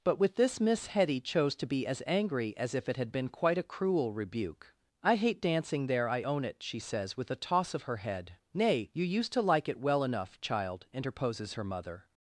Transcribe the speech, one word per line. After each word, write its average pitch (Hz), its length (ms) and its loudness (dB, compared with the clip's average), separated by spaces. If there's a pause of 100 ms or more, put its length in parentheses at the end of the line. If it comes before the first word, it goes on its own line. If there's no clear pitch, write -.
But 175 140 4
with 190 180 2
this 254 240 2
Miss 226 280 2
Hetty 151 340 2
chose 143 340 2
to - 120 -4
be 131 180 0
as 127 220 -2
angry 143 500 0
as 123 160 -2
if 131 160 -2
it 127 80 -2
had 120 140 -4
been 131 180 -2
quite 170 280 2
a 180 60 -2
cruel 170 500 0
rebuke. 104 600 -6 (300)
"I 220 120 6
hate 214 260 0
dancing 160 460 0
there 123 220 2
I 123 140 0
own 139 240 -2
it," - 180 -8
she - 160 -6
says, 101 380 -4
with 127 140 -6
a 127 40 0
toss - 380 0
of 147 100 -6
her 120 140 -4
head. 92 360 -6 (200)
"Nay, 175 400 2
you 165 100 -2
used 202 300 -2
to 247 80 2
like 165 260 4
it 135 120 -4
well 143 240 2
enough, 113 380 -4
child!!" 95 520 -2
interposes 127 600 -4
her 110 100 -6
mother. 90 440 -6 (140)